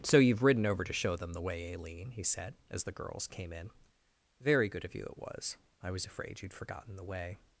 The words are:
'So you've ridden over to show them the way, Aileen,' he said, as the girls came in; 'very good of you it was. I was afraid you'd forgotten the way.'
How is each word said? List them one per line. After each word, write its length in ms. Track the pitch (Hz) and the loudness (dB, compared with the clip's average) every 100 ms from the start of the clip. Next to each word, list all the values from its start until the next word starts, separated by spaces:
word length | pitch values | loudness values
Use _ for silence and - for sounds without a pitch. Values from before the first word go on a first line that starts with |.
'So 140 | - 147 | 8 8
you've 260 | 127 110 | 10 8
ridden 220 | 135 123 | 6 6
over 180 | 104 98 | 4 2
to 100 | 92 | 0
show 220 | - 104 | 0 0
them 180 | 85 85 | 0 -4
the 80 | 85 | -4
way, 320 | 90 85 85 | -4 -4 -6
Aileen,' 380 | 87 82 85 110 | -8 -8 -10 -10
he 120 | 117 | -4
said, 320 | 90 - 92 - - | -2 -2 -6 -12 -10
as 140 | 90 | -6
the 60 | - | -6
girls 360 | - - - - | -6 -8 -8 -8
came 260 | - 87 | -8 -8
in; 160 | 82 95 - - _ _ _ _ _ | -8 -12 -16 -20 _ _ _ _ _
'very 280 | 131 143 104 | 2 4 4
good 160 | 98 | -2
of 120 | - | -6
you 80 | - | -8
it 160 | - - | -8 -10
was. 380 | - - - - _ _ | -10 -8 -8 -10 _ _
I 80 | 90 | -6
was 160 | 92 - | -4 -6
afraid 340 | - - - | -8 -8 -10
you'd 140 | 95 | -12
forgotten 400 | - - 92 - | -10 -10 -10 -10
the 80 | 95 | -12
way.' 340 | 92 92 87 98 - _ | -6 -6 -6 -8 -16 _